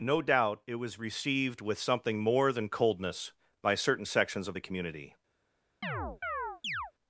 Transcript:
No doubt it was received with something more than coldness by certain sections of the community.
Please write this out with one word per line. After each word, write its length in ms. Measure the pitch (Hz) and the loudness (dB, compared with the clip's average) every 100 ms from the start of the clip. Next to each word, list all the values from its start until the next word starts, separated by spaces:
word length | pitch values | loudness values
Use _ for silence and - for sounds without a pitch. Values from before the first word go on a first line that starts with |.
No 200 | 117 160 | 2 0
doubt 400 | 147 135 110 104 | 4 4 4 0
it 120 | - 120 | -8 -6
was 200 | 120 98 | -6 -6
received 640 | 110 - 147 135 131 120 | -8 -4 -2 0 0 0
with 160 | 104 104 | 0 2
something 400 | - 123 120 107 | 2 2 2 2
more 340 | 107 127 135 | 4 4 4
than 180 | 120 104 | 2 -2
coldness 640 | - 117 92 92 - - _ _ _ | 2 2 4 -4 -4 -12 _ _ _
by 140 | 104 | 0
certain 300 | 101 - 123 | 2 2 0
sections 420 | 101 113 98 104 95 | 2 2 2 -2 -6
of 80 | |
the 80 | 90 | -8
community. 560 | - 92 87 78 71 _ _ _ _ _ _ _ - - 740 508 698 554 466 381 - 1077 831 _ | -6 -6 -6 -8 -16 _ _ _ _ _ _ _ -8 -6 -6 -8 -6 -4 -6 -6 -8 -8 -8 _